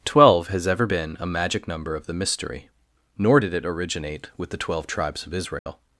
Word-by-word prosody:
Twelve 145 - +8
has 95 -1 -3
ever 115 +6 +2
been 85 -7 -3
a 85 - -7
magic 85 0 -2
number 80 -1 -6
of 75 - -12
the - - -7
Mystery. 95 +3 -3 0.5
Nor 125 +8 +7
did 95 -9 +1
it 90 - -3
originate 85 -3 -5
with - - -8
the - - -8
twelve - - -4
tribes - - -4
of 85 - -13
Israel. 90 -3 -7
85 Hz, 200 wpm, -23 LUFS, 80-95 Hz, 0.5 s, Twelve